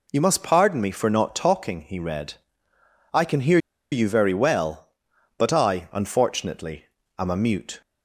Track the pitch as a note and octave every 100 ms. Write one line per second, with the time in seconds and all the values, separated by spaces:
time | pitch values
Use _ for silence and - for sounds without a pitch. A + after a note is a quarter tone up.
0 | _ C#3 F#3 - - E3 G3+ D3+ G2+ F#2
1 | A2 G#2+ G#2+ - E3+ F#3+ - E2+ - F#2
2 | E2 D2+ D2+ - _ _ _ _ _ _
3 | _ D3 E3 D3 C3 F3 - _ _ B2+
4 | G#2+ A2 G2+ F#2 C#3+ A#2 D#2+ D#2 _ _
5 | _ _ _ _ A2+ D#3+ A2+ F#2 E2+ G2+
6 | G2 - B2 - F#2+ - E2 D2+ _ _
7 | _ - F#2 F2+ A#2 G2 - - _ _